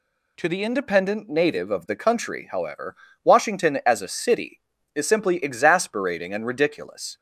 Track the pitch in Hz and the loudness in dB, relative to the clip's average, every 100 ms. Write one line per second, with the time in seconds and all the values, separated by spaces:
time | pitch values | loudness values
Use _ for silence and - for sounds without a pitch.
0 | _ _ _ - 170 190 208 247 277 196 | _ _ _ -6 -4 -2 -2 -4 2 0
1 | 190 214 - 151 175 92 95 95 82 104 | 2 -4 -2 0 2 0 -4 -4 -4 -2
2 | - 233 - 67 - 95 80 71 90 _ | 0 0 -4 -10 -8 -6 -6 -8 -14 _
3 | - _ 160 226 240 196 160 139 - 107 | -20 _ 6 6 4 0 0 2 0 0
4 | 92 - - 220 80 _ _ _ _ 147 | -2 -6 -2 -2 -2 _ _ _ _ -6
5 | 143 220 190 180 143 117 143 180 - 107 | 0 2 2 0 -4 4 6 6 0 -4
6 | 95 85 87 101 113 127 147 - 71 - | -2 -4 -6 -6 -6 0 -2 -2 -16 -14
7 | - - | -14 -14